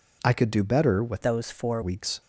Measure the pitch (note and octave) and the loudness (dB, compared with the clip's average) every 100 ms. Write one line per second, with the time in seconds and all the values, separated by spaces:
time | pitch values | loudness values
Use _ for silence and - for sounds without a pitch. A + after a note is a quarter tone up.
0 | _ _ B2 B2 A#2 G#2+ G2 B2+ D#3 F#2+ | _ _ 2 2 2 2 2 2 4 2
1 | A#2+ A2+ B2 A#2 - - A#2+ A2+ F2+ F#2 | 0 -2 -2 -2 -4 -6 -4 -2 -4 -4
2 | - - | -6 -8